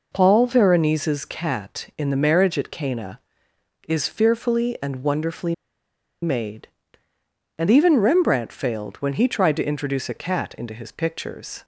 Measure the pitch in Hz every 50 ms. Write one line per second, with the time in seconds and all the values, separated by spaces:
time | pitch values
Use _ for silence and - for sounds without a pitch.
0 | _ _ - - 185 190 202 226 247 240 - 247 208 185 180 170 160 151 156 156
1 | - 160 147 143 - _ - - 165 160 131 107 98 - _ - - - _ -
2 | 147 139 139 135 147 151 156 180 190 185 - 147 123 - - - 147 135 127 117
3 | 107 92 110 - _ _ _ _ _ _ _ _ _ _ _ _ _ - 160 151
4 | - - - - 220 226 233 226 - 240 233 233 233 240 - - - 143 135 127
5 | 127 147 143 151 156 165 160 - - 170 170 _ _ _ _ _ _ _ _ _
6 | _ _ _ _ 170 165 139 120 113 107 107 110 - _ _ _ _ _ _ _
7 | _ _ _ _ _ _ _ _ _ _ _ - 165 170 233 285 320 359 311 240
8 | 190 226 339 370 339 214 147 123 117 - - - - 127 113 107 104 117 113 -
9 | - 139 139 143 240 247 - - 190 160 147 160 131 135 151 143 - 135 135 135
10 | - - - _ - 175 185 156 104 - - - 120 110 110 110 120 - _ -
11 | 160 165 165 - - 110 101 - - - - - -